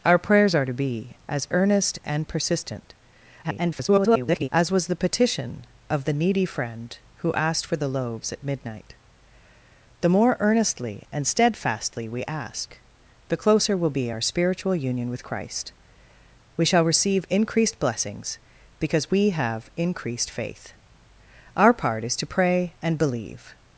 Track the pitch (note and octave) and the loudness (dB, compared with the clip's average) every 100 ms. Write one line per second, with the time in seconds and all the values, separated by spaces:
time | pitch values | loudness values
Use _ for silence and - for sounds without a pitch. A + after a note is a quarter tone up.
0 | D#3+ F3 - G#3 G#3 D#3+ C3 B2 C#3 A#2 | 4 4 6 6 6 4 0 -2 -2 -4
1 | A#2 - - C#3+ - F3+ G3 G3+ F#3 - | -8 -16 -6 -6 0 2 4 2 0 -6
2 | - D3+ D#3 D#3+ - E3+ - G#2+ - - | -6 -4 -4 -4 -2 -4 -4 -12 -14 -20
3 | _ - - - E3 - F3 D#3 B2+ G3 | _ -20 -20 -10 -8 -2 -2 -2 2 4
4 | G3 A3+ B2 E3+ C3+ D#3+ F3 F#3+ E3+ F3+ | 6 2 2 -2 0 0 2 0 0 -2
5 | F3+ - B3 - B2 - B2 - _ D3 | -2 0 0 0 -6 -10 -16 -20 _ -4
6 | C3+ D3 F3 G3 F#3 - A#2+ A2+ A#2 - | -2 0 0 0 -2 -4 -6 -8 -12 -16
7 | _ - E3+ - D#3 D#3+ - D#3+ C#3+ C3+ | _ -6 -2 0 -2 -2 -4 -4 -2 -2
8 | B2 A2+ - - C#3 C#3 A#2+ G#2+ - - | -2 -6 -8 -8 -6 -6 -8 -12 -18 -20
9 | _ _ _ - - - _ - _ _ | _ _ _ -20 -20 -20 _ -20 _ _
10 | F3 F#3 A#3+ - G#3 A3 G#3 - A#2 G#2 | 2 6 4 4 2 2 2 -2 -8 -8
11 | - D3 C#3 - A#3 G#3+ C3+ G#2+ - - | -8 -4 -2 4 2 2 -4 -4 -6 -8
12 | A2+ A#2+ - D#3 A#2 - - - _ _ | -6 -6 -6 -6 -8 -10 -12 -16 _ _
13 | _ _ _ E3 G#3+ G#3+ - F#3+ E3+ C#3 | _ _ _ 0 4 4 2 0 0 0
14 | A#2+ A2+ - - F3 F#3 F#3+ F3+ C3 B2 | -4 -4 -4 0 0 0 -2 -2 -2 -2
15 | A#2+ B2 - G#2+ - - - _ - - | -4 -6 -8 -8 -8 -10 -12 _ -20 -20
16 | - - - - _ - E3 F3 E3 D#3 | -20 -20 -20 -20 _ -2 4 4 4 2
17 | G3+ F#3+ - G3 A3 A3+ A3 - C3+ A2+ | 2 0 2 0 2 2 0 0 -2 -2
18 | G#2 A2+ - - - - - - D#3+ D#3+ | -8 -8 -12 -12 -18 -20 -20 -6 0 0
19 | - F#3+ G#3 D#3+ A#2+ A2+ - - E3+ F3 | 2 2 2 2 -2 -4 -8 -4 -4 -4
20 | A#2 A#2+ - - G#2+ - - - _ - | -6 -6 -6 -6 -8 -10 -20 -20 _ -20
21 | - - - - - - G#3+ A#3+ C3 A2 | -20 -20 -20 -20 -10 4 4 6 0 -2
22 | A#2+ - - - F3+ F3+ F3+ - E3+ D#3 | -4 -6 -2 2 2 2 -2 -4 -2 0
23 | D3+ A#2+ F#2 E2 - - _ | 0 0 -8 -14 -18 -20 _